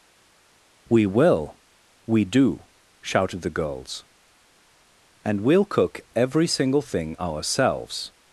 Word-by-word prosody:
"We 115 -2 +5
will! 95 - +2 0.5
We 110 -2 +2
do!" 130 +8 +2 0.4
shouted - - -1
the - - -4
girls. 65 0 -7 1.2
"And 105 -1 -2
we'll 175 - +5
cook - - -1
every 135 +8 +2
single 145 -1 +2
thing 80 - -6
ourselves." 80 -4 -2
115 Hz, 100 wpm, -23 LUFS, 90-140 Hz, 1.2 s, We